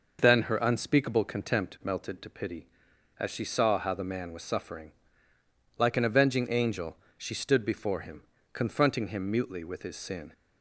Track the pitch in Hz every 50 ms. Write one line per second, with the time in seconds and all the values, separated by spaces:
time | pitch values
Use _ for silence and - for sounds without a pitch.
0 | _ _ _ - - 120 123 120 107 - 113 107 117 117 120 110 - - - 143
1 | 131 123 107 117 101 - - 107 - - 127 110 92 - - - - 101 95 92
2 | - - 95 - - - _ - 104 90 85 80 - _ _ _ _ _ _ _
3 | _ _ _ - - 101 - - 110 - - - 117 113 104 92 - 95 95 90
4 | 92 92 95 92 90 87 82 82 - - 117 98 - - 85 80 80 76 _ _
5 | _ _ _ _ _ _ _ _ _ _ _ _ _ _ _ - 120 120 - 127
6 | 120 113 107 135 139 135 123 131 123 - 120 120 120 117 104 95 85 80 - _
7 | _ _ _ _ - - 107 - - - 139 123 104 110 104 - - 104 95 82
8 | 76 78 80 - - _ _ _ _ _ _ - 123 107 - - 147 139 - 131
9 | 110 87 104 98 95 98 107 120 123 - 92 87 82 82 90 - - 90 85 -
10 | - - 98 87 76 76 - _ _ _ _ _